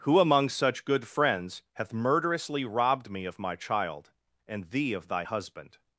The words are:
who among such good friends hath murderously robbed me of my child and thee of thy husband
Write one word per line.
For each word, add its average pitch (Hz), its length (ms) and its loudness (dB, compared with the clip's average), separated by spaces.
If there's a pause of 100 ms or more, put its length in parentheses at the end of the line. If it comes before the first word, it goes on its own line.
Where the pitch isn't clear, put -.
who 151 160 6
among 143 300 6
such 131 340 0
good 131 240 0
friends 101 540 0 (120)
hath - 200 -8
murderously 147 720 0
robbed 120 460 0
me 95 140 -8
of 90 120 -8
my 92 180 -4
child 85 540 -4 (380)
and 98 240 -10
thee 131 220 -2
of 90 140 -8
thy 90 180 -4
husband 87 540 -10 (220)